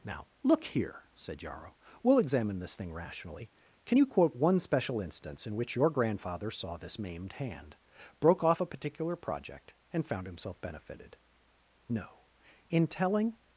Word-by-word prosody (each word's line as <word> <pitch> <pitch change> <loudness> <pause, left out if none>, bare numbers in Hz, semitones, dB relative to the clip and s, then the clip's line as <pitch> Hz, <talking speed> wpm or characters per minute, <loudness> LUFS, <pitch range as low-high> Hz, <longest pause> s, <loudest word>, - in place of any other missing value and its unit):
"Now, - - -10 0.2
look 315 +3 +5
here," - - -4
said - - -10
Yarrow, - - -12 0.3
"we'll 260 +3 +7
examine 125 - +2
this 90 -2 -3
thing 90 -4 -9
rationally. 85 +1 -11 0.3
Can 245 - +5
you 285 - +9
quote 180 - +4
one 160 +9 +4
special 130 -8 0
instance 75 -5 -6
in 110 -1 -6
which 120 +1 -3
your 145 +6 +5
grandfather 110 - -2
saw - - +1
this - - -1
maimed 95 -2 -9
hand, 125 - -9 0.5
broke 170 +5 +7
off 165 +1 +4
a 180 - -2
particular 160 +4 -5
project, 170 - -9 0.2
and 165 -3 -1
found 95 -1 -5
himself 85 -4 -7
benefited?" - - -13 0.7
"No. - - -7 0.4
In 165 -1 +4
telling 210 +7 +1
140 Hz, 160 wpm, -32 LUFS, -, 0.7 s, you